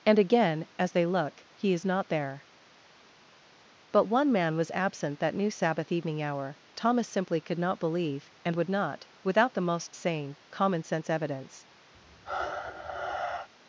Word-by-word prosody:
And 215 0 +8
again, 200 -6 +5
as 180 0 +2
they 175 -2 +4
look, 170 -5 -1
He 195 -3 +1
is 170 0 -2
not 190 0 +1
there. 140 -4 -3 1.4
But 205 -1 +7
one 265 +6 +4
man 170 -8 +3
was 165 0 0
absent 185 -6 -1
that 160 -2 +1
new 205 +1 +1
Sabbath 165 -5 0
evening 165 -3 -1
hour. 140 -1 -5 0.2
Thomas 235 0 +2
simply 185 -5 -1
could 175 +2 -4
not 180 +2 0
believe, 160 -4 -2
and 170 -1 +1
would 170 +1 0
not, 200 0 -2
without 220 +6 +5
the 195 - +1
most 170 -1 -2
sane, 150 -5 -3
common 190 -5 +1
sense 165 0 -4
evidence. 150 -4 -4
170 Hz, 150 wpm, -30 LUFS, 160-195 Hz, 1.4 s, And